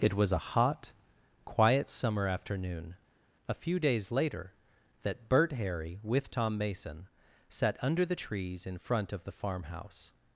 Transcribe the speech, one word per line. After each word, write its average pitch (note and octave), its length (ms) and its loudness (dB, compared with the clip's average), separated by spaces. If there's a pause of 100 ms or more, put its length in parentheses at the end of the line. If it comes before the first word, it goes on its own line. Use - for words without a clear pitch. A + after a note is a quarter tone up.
It G2+ 140 4
was G2 160 4
a F2+ 80 2
hot, - 540 0 (520)
quiet A#2+ 420 4
summer G#2 400 0
afternoon, F2+ 680 -4 (520)
a G#2+ 60 -2
few F3+ 240 -2
days B2+ 320 0
later, A#2+ 420 -2 (520)
that G#2 240 -2
Bert D3+ 240 6
Harry, F2+ 500 -2
with A#2 260 0
Tom A2 300 0
Mason, F#2 480 -4 (420)
sat - 320 0
under D#3+ 240 2
the E3+ 120 -2
trees F2+ 520 -4
in F#2 120 -6
front G#2+ 340 0
of F#2+ 140 -6
the F#2+ 80 -8
farmhouse. E2+ 760 -6 (240)